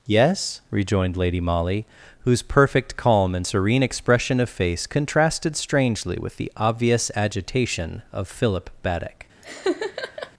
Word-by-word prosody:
"Yes?" 115 - +3
rejoined 95 -3 0
Lady 90 0 0
Molly, 85 +5 -1 0.4
whose 125 -1 +3
perfect 140 -2 +3
calm 100 -6 +3
and 90 0 -3
serene 105 +8 +2
expression 125 +1 +2
of 120 -3 +1
face 90 -2 -2
contrasted 155 +2 +1
strangely 130 - 0
with - - -8
the - - -6
obvious 120 +2 +2
agitation 105 +3 -2
of - - -6
Philip - - -2
Baddock. - - -5
115 Hz, 120 wpm, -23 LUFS, 95-130 Hz, 0.4 s, Yes